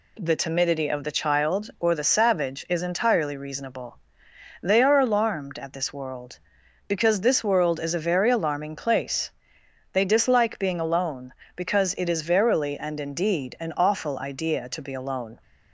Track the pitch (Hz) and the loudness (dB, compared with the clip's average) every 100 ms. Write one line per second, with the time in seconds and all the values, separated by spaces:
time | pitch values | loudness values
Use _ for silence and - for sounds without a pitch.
0 | _ - 170 160 170 165 175 160 147 147 | _ -6 0 0 0 2 2 2 0 -2
1 | 143 - 151 147 151 190 208 - 170 160 | -2 -2 0 2 2 0 -4 -2 0 0
2 | 147 - 233 185 135 135 - 175 180 175 | 0 2 4 2 -2 -6 -4 -2 -2 -2
3 | 233 196 147 139 139 139 135 131 123 - | 2 2 0 -4 -8 -8 -10 -10 -12 -14
4 | _ _ - - - - 175 220 269 285 | _ _ -20 -20 -20 -8 2 4 6 6
5 | 254 208 220 165 139 - 139 135 - 143 | 4 2 2 -2 -6 -10 -10 -6 -6 -6
6 | 135 127 123 - _ _ _ _ _ 202 | -8 -8 -12 -18 _ _ _ _ _ 2
7 | 226 208 214 262 214 190 175 165 160 165 | 2 4 2 2 2 4 4 2 -2 -2
8 | 160 175 220 240 160 147 151 156 233 214 | 0 2 2 2 0 -2 -6 -6 0 0
9 | 131 - - _ _ _ _ _ _ 190 | 0 -6 -6 _ _ _ _ _ _ -2
10 | 190 226 - 247 233 - 190 175 165 170 | 2 2 4 2 2 0 -2 -2 0 0
11 | 180 131 127 - - - 180 202 190 - | 0 -6 -12 -18 -18 -10 0 0 0 -2
12 | 175 165 156 180 233 175 147 147 151 147 | -2 -2 2 2 4 2 0 -4 -6 -4
13 | 143 139 208 170 127 - 165 - 185 196 | -6 -2 0 0 -4 -8 -6 0 2 2
14 | 156 135 139 139 160 147 123 - 139 131 | -4 -4 -6 -4 -2 -2 -4 -10 -8 -6
15 | 135 131 113 107 _ _ _ | -4 -6 -6 -12 _ _ _